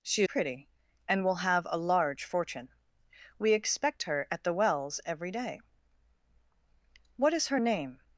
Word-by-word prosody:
She 210 - +2
pretty, 140 -7 -1 0.4
and 195 -1 +2
will 185 0 +3
have 180 -1 +2
a 170 - 0
large 170 -4 +1
fortune. 170 -8 -4 0.7
We 220 0 +5
expect 280 +7 +1
her 145 -4 -2
at 170 - -5
the 175 -1 +1
Wells 150 -8 +1
every 170 +2 -5
day." 235 +2 -6 1.6
"What 295 +5 +4
is 330 -2 +2
her 275 0 +1
name?" 175 - -1
180 Hz, 145 wpm, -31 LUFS, 150-220 Hz, 1.6 s, We